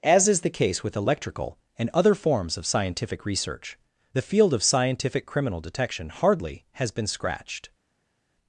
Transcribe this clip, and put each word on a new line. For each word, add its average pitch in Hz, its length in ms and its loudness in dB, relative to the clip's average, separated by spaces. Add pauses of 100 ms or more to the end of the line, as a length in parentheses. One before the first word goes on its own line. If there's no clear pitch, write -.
As 185 240 6
is 202 140 2
the 170 80 -2
case 98 340 0
with 107 120 -6
electrical 101 640 -2 (180)
and 117 160 -2
other 190 220 6
forms 104 420 0
of 85 80 -10
scientific 95 580 -2
research - 540 -6 (360)
the 131 100 0
field 196 300 4
of 117 100 0
scientific 127 640 0
criminal 117 340 -2
detection 80 480 -6
hardly 85 640 0
has 123 180 -4
been 107 160 -4
scratched. - 640 -6 (800)